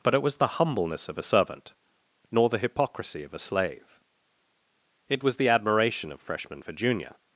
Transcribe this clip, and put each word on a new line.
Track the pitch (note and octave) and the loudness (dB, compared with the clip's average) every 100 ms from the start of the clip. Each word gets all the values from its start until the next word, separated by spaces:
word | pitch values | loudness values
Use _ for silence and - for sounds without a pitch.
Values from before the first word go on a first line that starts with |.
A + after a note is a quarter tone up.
But | - | 4
it | C3+ | 2
was | D3 - | 0 0
the | C3 - | -2 2
humbleness | E3 A2+ E2+ D#2 - | 0 2 -2 -4 -6
of | D#2 | -8
a | |
servant, | - G#2+ F2+ C#2 - _ _ _ _ _ _ | 2 2 2 -6 -18 _ _ _ _ _ _
nor | A#2 A#2 | 2 2
the | A2 | 2
hypocrisy | A#2 - C#3+ - F2+ D#2 | -2 -2 -2 -4 -10 -10
of | D2 | -10
a | D#2+ | -12
slave; | - G2 F#2 C2 _ _ _ _ _ _ _ _ _ _ _ _ _ | -2 0 0 -4 _ _ _ _ _ _ _ _ _ _ _ _ _
it | C3+ | 0
was | C3+ - | 0 2
the | B2+ | 2
admiration | A#2 G#2+ G#2+ A2+ - D#2 | 4 4 2 2 -2 -10
of | C#2 | -12
Freshman | - D#2 - C#2+ | -10 -10 -8 -14
for | D2 | -12
Junior. | D#2+ A#2 A2 C2+ - _ | -2 0 0 -4 -16 _